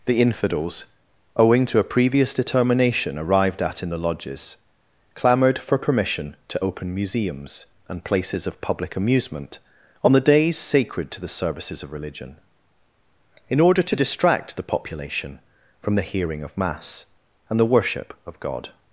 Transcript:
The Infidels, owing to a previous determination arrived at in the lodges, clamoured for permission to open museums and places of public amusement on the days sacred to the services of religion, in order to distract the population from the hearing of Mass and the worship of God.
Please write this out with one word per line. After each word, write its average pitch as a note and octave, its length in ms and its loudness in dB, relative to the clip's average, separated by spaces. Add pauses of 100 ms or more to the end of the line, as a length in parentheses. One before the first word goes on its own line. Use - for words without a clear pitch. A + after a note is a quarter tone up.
The B2 160 2
Infidels, E2+ 640 0 (500)
owing A#2 320 6
to A#2 100 2
a G#2 60 4
previous B2+ 500 2
determination B2 840 0
arrived F#2 420 2
at - 220 -4
in F2 80 -4
the E2+ 80 -4
lodges, D#2+ 580 -4 (560)
clamoured C3 460 4
for - 180 0
permission G2 580 -2 (120)
to - 180 -4
open F#2 320 -4
museums F#2+ 720 -4 (220)
and F2+ 160 -10
places F#2+ 420 0
of D#2+ 140 -6
public - 340 -4
amusement F#2+ 640 -2 (460)
on C3+ 80 6
the C3+ 80 6
days D3+ 360 4
sacred - 540 0
to - 100 -8
the F2+ 60 -8
services E2 560 -4
of C#2 80 -12
religion, D2 480 -12 (1080)
in C3 100 2
order F3+ 240 6
to - 140 0
distract C3+ 580 0
the - 80 -8
population - 760 -6 (400)
from G#2 160 0
the F#2 120 -2
hearing D#2+ 340 -4
of D2 140 -12
Mass - 500 -2 (420)
and A2+ 100 0
the A#2 140 4
worship - 400 0 (120)
of E2 140 -16
God. B1+ 300 -6 (240)